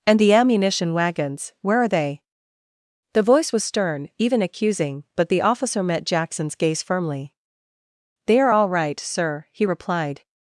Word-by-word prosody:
"And 215 +1 +7
the 210 -1 +6
ammunition 195 -7 +3
wagons, 165 -4 -3
where 210 +4 +2
are 245 - +3
they?" 150 -7 -2 0.9
The 220 - +4
voice 265 +7 +4
was 225 -3 0
stern, 160 -9 -3
even 235 0 +1
accusing, 175 -7 -2
but 175 -1 +2
the 180 -1 +1
officer 225 -1 0
met 170 -3 -2
Jackson's 160 -3 -2
gaze 160 -2 0
firmly. 150 -6 -5 0.9
"They 225 +4 +5
are 265 -3 +4
all 210 -2 +4
right, 165 -5 -2
sir," 155 -4 -4
he 210 - -1
replied. 170 -6 -3
180 Hz, 155 wpm, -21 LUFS, 160-215 Hz, 0.9 s, And